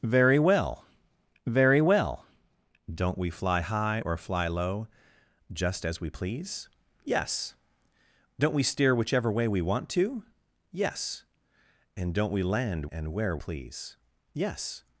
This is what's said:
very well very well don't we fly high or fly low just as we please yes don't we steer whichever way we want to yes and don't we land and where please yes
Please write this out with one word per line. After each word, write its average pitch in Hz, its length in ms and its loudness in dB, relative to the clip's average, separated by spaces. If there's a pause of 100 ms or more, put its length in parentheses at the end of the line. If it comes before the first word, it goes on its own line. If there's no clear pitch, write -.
very 127 360 6
well 151 460 2 (600)
very 131 340 6
well 156 440 2 (680)
don't 90 240 0
we 90 140 0
fly 90 300 0
high 107 400 -2
or 85 180 -2
fly 87 320 -2
low 92 380 -2 (680)
just 90 320 -4
as 82 160 -4
we 82 80 -6
please 117 640 -8 (340)
yes - 500 -6 (840)
don't 151 160 2
we 143 80 2
steer 131 320 2
whichever 117 360 0
way 117 160 0
we 101 140 2
want 104 300 -2
to 208 340 -2 (460)
yes - 540 -6 (680)
and 90 200 -2
don't 101 180 0
we 98 100 2
land 92 460 0
and 78 240 -6
where 95 240 -2
please 69 600 -10 (380)
yes 151 500 -8 (160)